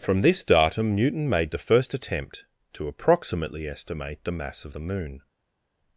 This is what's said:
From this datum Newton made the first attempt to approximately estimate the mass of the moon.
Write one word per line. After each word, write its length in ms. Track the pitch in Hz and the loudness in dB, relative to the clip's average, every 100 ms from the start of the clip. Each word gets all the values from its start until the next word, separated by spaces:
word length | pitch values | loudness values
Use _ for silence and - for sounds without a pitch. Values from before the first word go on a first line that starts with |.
From 200 | - 95 | 2 2
this 220 | 131 185 | 4 2
datum 520 | - 80 80 - 110 | 4 6 6 2 0
Newton 340 | 101 127 160 147 | 2 2 0 0
made 220 | 87 82 | 0 0
the 80 | 80 | -4
first 340 | - 117 - | 2 2 4
attempt 540 | - - 80 69 - _ _ _ | -8 -4 -6 -6 -16 _ _ _
to 160 | - 76 | -10 -10
approximately 800 | - - 170 - 85 76 76 76 | -2 2 2 2 -4 -4 -6 -8
estimate 560 | 71 - 80 71 76 | -10 -10 -8 -8 -8
the 80 | - | -6
mass 320 | 87 69 - | -6 -6 -10
of 120 | 78 | -12
the 60 | 71 | -10
moon. 440 | 85 98 76 67 _ _ _ _ _ _ _ | -6 -6 -6 -10 _ _ _ _ _ _ _